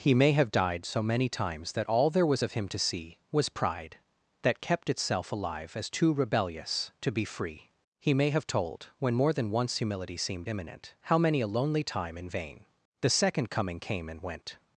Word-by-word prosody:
He 140 -4 +6
may 140 +4 +8
have 145 -4 +4
died 90 -3 +1
so 115 - -2
many 120 +3 +2
times 85 -8 -4
That 110 - -1
all 115 +8 +4
there 180 +2 +4
was 140 -5 +3
of 120 - -1
him 100 -6 -4
to - - -5
see 85 -2 -1
Was 150 -3 +3
pride, - - -3 0.4
that - - +2
kept - - -1
itself - - 0
alive - - -5
As - - -4
too 160 -1 +3
rebellious 115 - 0
to - - 0
be - - -1
free; 80 -1 -8 0.3
He 150 - +3
may 140 +2 +4
have 155 +1 0
told, - - -3
when 125 -3 +1
more 140 +6 +4
than 125 -8 -1
once 120 +3 0
Humility 95 -6 -3
seemed 85 +2 -3
imminent, 100 -9 -8 0.2
How 165 - +7
many 160 -5 +4
a 110 - -1
lonely 145 +8 +1
time 85 - -4
in 90 +1 -10
vain 85 -6 -7 0.4
The - - +4
Second 160 - +3
Coming 90 -6 -3
came 90 -8 -5
and 80 -1 -12
went. - - -9
115 Hz, 205 wpm, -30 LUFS, 90-140 Hz, 0.4 s, may